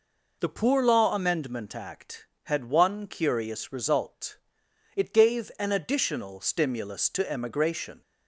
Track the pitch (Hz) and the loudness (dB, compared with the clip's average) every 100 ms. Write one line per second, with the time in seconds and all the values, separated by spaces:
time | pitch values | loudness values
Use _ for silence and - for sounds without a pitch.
0 | _ _ _ _ 180 - 226 269 247 226 | _ _ _ _ -6 0 2 4 6 6
1 | 220 202 180 175 135 120 107 117 95 82 | 4 2 0 0 -2 -6 -6 -8 -10 -12
2 | - - - _ - 147 120 147 185 208 | -16 -20 -20 _ -2 -2 2 4 4 2
3 | 202 - 156 120 110 110 - 131 120 143 | -12 -2 0 0 -2 -6 -8 -6 0 0
4 | 98 _ - - _ _ _ _ _ - | 0 _ -14 -14 _ _ _ _ _ -4
5 | 190 220 226 240 202 - 202 202 151 277 | 2 6 6 4 -6 -6 -2 -2 0 -2
6 | - 139 98 95 - - 143 120 101 98 | -2 -4 -6 -6 -6 0 0 0 -6 -4
7 | - - 185 135 120 143 160 160 - - | -4 -2 -4 -4 -4 0 0 -2 -10 -14
8 | _ _ | _ _